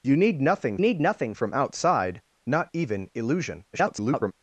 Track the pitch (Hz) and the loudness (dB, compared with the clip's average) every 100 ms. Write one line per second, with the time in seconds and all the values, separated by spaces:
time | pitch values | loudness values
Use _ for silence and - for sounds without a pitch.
0 | 123 143 208 160 135 123 127 139 214 185 | 4 4 4 2 0 2 -2 2 2 2
1 | 160 214 120 101 107 127 135 - 170 147 | 0 0 -6 -4 -2 0 -2 0 2 2
2 | 92 90 _ _ - 151 160 165 147 101 | 0 -6 _ _ -2 -2 -2 -4 -4 -4
3 | 95 117 113 175 147 82 - - 196 - | -6 -6 -2 -2 -4 -10 -12 -2 -2 0
4 | 107 139 101 - | -2 0 -2 -4